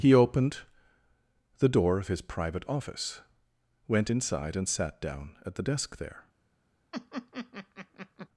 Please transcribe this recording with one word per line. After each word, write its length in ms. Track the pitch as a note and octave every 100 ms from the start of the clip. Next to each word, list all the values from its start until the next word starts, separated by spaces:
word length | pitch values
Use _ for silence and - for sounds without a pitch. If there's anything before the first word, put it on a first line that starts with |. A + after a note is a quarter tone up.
He 140 | C3+
opened 460 | C3 B2 C3+ C3 - - _ _ _ _ _ _ _ _ _
the 100 | C3+
door 300 | B2+ F2 F#2
of 80 | F#2+
his 160 | F2+
private 440 | - - E2 F2+ -
office, 540 | C#3 - - - - - _ _ _ _ _ -
went 240 | G#2+ G#2+
inside 460 | A#2+ - D2 D2+
and 140 | F#2 F#2+
sat 320 | - E2 -
down 360 | D#2 C#2+ D2 -
at 120 | F#2 -
the 60 |
desk 340 | G2 C#3 - -
there. 260 | - - _ _ _ _ _ _ _ D4+ - C#4+ A#3+ C4 A#3+ G#3+ - - F3+ - - _ F#3